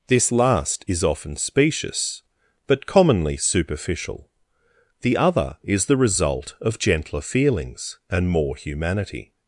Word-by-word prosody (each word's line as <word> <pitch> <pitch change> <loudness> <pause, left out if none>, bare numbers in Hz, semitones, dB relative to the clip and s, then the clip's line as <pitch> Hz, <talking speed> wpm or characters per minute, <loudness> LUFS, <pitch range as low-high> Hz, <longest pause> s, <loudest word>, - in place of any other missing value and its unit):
This 125 -1 +4
last 120 +1 +2
is 90 -4 -1
often 75 0 -3
specious, 145 +2 0 0.4
but 140 -1 +1
commonly 110 - +4
superficial. - - -2 0.7
The - - +1
other - - +1
is 100 -2 +1
the 140 - +3
result 95 - +1
of - - -3
gentler 75 - 0
feelings, 125 - -2
and 90 0 0
more 80 -5 -1
humanity. 85 +7 -6
95 Hz, 120 wpm, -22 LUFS, -, 0.7 s, This